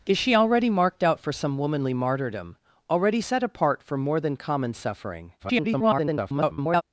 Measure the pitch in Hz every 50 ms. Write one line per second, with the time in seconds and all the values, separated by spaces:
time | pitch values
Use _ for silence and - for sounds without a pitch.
0 | _ - 294 - - 262 240 214 226 220 240 233 240 240 208 185 180 180 _ _
1 | 185 165 156 - - 151 143 - - 147 139 139 143 151 151 143 135 131 127 123
2 | 127 127 131 135 139 120 104 101 87 85 - _ _ _ _ _ _ - 160 175
3 | 185 214 214 233 208 - 254 254 254 233 _ - 175 147 135 - _ - 147 135
4 | 135 143 156 160 151 156 143 - - - 147 139 127 117 110 - - 117 101 -
5 | - 104 87 82 85 87 _ _ - - 254 233 - 226 226 135 220 220 214 -
6 | 156 170 151 143 101 - 139 143 160 151 156 143 139 160 170 170 - _